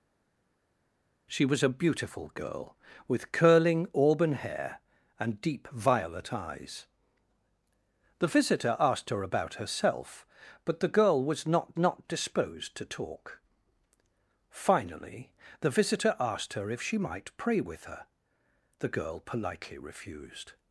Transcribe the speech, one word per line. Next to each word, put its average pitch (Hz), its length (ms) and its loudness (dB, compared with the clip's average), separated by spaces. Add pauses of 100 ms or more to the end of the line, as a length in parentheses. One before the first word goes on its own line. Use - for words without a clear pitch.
(1300)
She - 160 2
was 131 160 2
a 139 80 4
beautiful 127 600 -2
girl, - 460 -8 (320)
with - 240 -2
curling 165 640 6
auburn 151 400 4
hair 73 480 -6 (380)
and 107 200 -2
deep - 280 -4
violet 101 680 0
eyes. 78 540 -10 (1300)
The 175 100 2
visitor 151 520 4
asked 131 320 2
her 104 100 -2
about 95 320 -2
herself, - 720 -2 (400)
but 165 140 -2
the 185 80 0
girl 170 360 4
was 147 220 -2
not 160 320 0
not - 300 0
disposed 87 720 -4
to 80 100 -10
talk. - 560 -12 (1080)
Finally 110 840 -2 (280)
the 143 100 2
visitor 208 500 2
asked 117 320 -4
her 101 180 -4
if 120 120 -6
she - 160 -2
might 98 400 -6
pray 226 240 0
with 85 220 -10
her. - 220 -14 (720)
The - 120 -4
girl 82 280 -6
politely 90 580 -8
refused. 73 720 -14 (180)